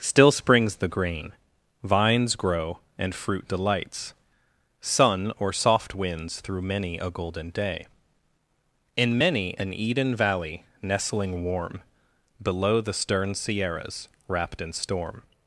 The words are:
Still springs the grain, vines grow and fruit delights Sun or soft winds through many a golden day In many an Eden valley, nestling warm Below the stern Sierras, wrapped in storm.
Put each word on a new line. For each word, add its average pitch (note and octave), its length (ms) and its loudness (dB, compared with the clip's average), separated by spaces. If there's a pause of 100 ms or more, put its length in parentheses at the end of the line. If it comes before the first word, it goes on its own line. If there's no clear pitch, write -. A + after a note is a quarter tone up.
Still C#3 280 8
springs A#2 460 2
the F#2+ 100 -2
grain, E2+ 460 -4 (500)
vines A2 520 4
grow E2+ 440 -2 (180)
and F#2+ 160 -4
fruit - 360 -4
delights F#2+ 640 -4 (640)
Sun G#2+ 580 2
or G2 140 -2
soft - 420 2
winds F2 460 -4
through F#2+ 220 -6
many F#2+ 360 -2
a F2+ 120 -6
golden E2+ 400 -8
day F2+ 360 -4 (1080)
In A#2+ 240 2
many B2 400 2
an F#2+ 160 -2
Eden A#2+ 420 0
valley, F#2 500 0 (180)
nestling F#2+ 600 0
warm F2+ 380 -4 (580)
Below G2+ 400 2
the G#2+ 140 -4
stern G2 400 0
Sierras, F#2+ 760 -4 (200)
wrapped F2 340 -4
in E2 100 -8
storm. - 520 -6 (220)